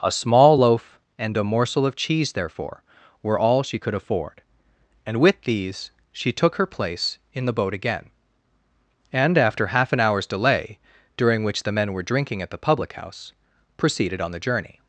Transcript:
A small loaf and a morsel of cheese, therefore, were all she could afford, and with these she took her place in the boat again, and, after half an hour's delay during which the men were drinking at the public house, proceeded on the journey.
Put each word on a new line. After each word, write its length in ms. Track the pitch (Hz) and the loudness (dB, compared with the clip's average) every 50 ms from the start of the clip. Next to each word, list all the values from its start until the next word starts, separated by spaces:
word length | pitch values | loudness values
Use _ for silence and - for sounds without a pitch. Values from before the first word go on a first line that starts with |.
| - | 0
A 80 | 95 | -2
small 480 | - - - 120 117 127 135 151 156 | -2 -2 0 4 6 8 8 8 8
loaf 400 | 135 123 120 117 117 - - - _ _ _ _ | 6 6 4 4 2 -2 -12 -20 _ _ _ _
and 180 | - 113 110 107 | -8 -6 -2 -2
a 80 | 107 104 | -2 0
morsel 420 | 104 110 117 120 - - 143 135 | 0 2 0 0 0 0 -2 -2
of 100 | 135 - | -2 -2
cheese, 360 | - - - 160 160 151 - | -4 -4 -2 0 0 0 -2
therefore, 520 | - 101 87 82 _ - - - - - _ _ _ - - - _ _ | -4 -6 -6 -6 _ -8 -10 -10 -10 -14 _ _ _ -20 -20 -20 _ _
were 180 | - 107 107 - | -2 -2 0 2
all 240 | 110 113 123 135 135 | 4 4 4 2 0
she 160 | - - 110 | -2 -6 -4
could 140 | - 113 104 | -4 -4 -4
afford, 480 | 98 - _ 107 90 76 - _ - _ _ _ _ _ _ _ _ _ _ _ _ _ | -4 -4 _ -2 -2 -2 -6 _ -20 _ _ _ _ _ _ _ _ _ _ _ _ _
and 120 | 110 113 | -6 0
with 260 | 113 147 190 196 _ - | 4 4 4 4 _ -2
these 480 | 127 113 104 92 92 101 - - - _ _ _ _ _ | -2 -2 -2 -2 -6 -8 -10 -14 -16 _ _ _ _ _
she 180 | - - 127 | -4 -4 -4
took 240 | - - - 170 - | 0 2 0 0 0
her 100 | - 190 | 0 -4
place 520 | - - - 107 87 87 - - - - _ _ _ _ | -4 -4 -6 -6 -6 -4 -6 -8 -8 -8 _ _ _ _
in 120 | 135 127 | -4 -4
the 80 | 123 113 | -2 0
boat 200 | 113 101 95 101 | 0 -2 -2 -4
again, 320 | 95 - 120 107 - - - _ _ _ _ _ _ _ _ _ _ _ _ _ _ _ _ _ _ _ _ | -4 -4 -4 -6 -6 -8 -16 _ _ _ _ _ _ _ _ _ _ _ _ _ _ _ _ _ _ _ _
and, 260 | - 131 135 160 180 | 0 0 2 4 4
after 300 | 160 123 107 - - 107 | 4 4 4 2 0 -4
half 240 | 98 131 123 131 - | -2 0 0 0 0
an 80 | - 127 | 0 0
hour's 280 | 113 110 104 98 95 | 2 2 2 0 -2
delay 500 | - 104 95 110 135 127 82 80 104 107 _ _ _ _ _ _ _ _ | -4 -4 0 2 2 2 0 -2 -8 -16 _ _ _ _ _ _ _ _
during 260 | - 123 117 117 110 107 | 0 2 2 2 2 -2
which 200 | 104 101 - - | -4 -4 -4 -4
the 80 | 107 | -2
men 200 | 101 107 104 104 | -2 0 -2 -2
were 120 | 95 92 90 | -4 -6 -4
drinking 380 | - 120 135 143 - 110 95 | -2 -2 -2 -2 -4 -6 -8
at 100 | 90 - | -8 -10
the 60 | - | -10
public 360 | - - 156 156 120 98 - - | -4 0 0 0 0 0 -8 -8
house, 400 | - 82 90 - - - - _ _ _ _ _ _ _ _ _ | -14 -14 -14 -16 -18 -20 -20 _ _ _ _ _ _ _ _ _
proceeded 460 | - - 156 - - 110 87 92 90 | -2 -2 -2 0 0 -2 -2 -2 -4
on 100 | 87 85 | -6 -6
the 80 | 85 85 | -6 -6
journey. 380 | - 127 123 110 80 - - _ _ | -4 -4 -4 -4 -4 -8 -20 _ _